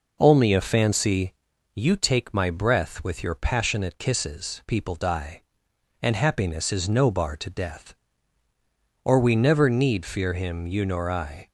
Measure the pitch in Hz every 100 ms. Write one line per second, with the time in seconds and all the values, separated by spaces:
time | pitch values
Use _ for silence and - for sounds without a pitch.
0 | _ _ 147 151 113 95 - 117 110 101
1 | 107 95 92 _ _ _ _ - 127 202
2 | - 127 - 104 90 87 107 117 80 -
3 | 95 - 87 - - 123 110 107 92 -
4 | - 123 - 76 - - - 113 - 82
5 | 90 82 76 80 _ _ _ _ _ _
6 | 120 104 151 - 90 80 - 98 90 113
7 | 139 95 78 78 - 92 82 73 - -
8 | _ _ _ _ _ _ _ _ _ _
9 | - 131 120 113 131 151 139 120 139 101
10 | - 101 92 90 92 85 85 101 98 90
11 | 87 90 76 71 -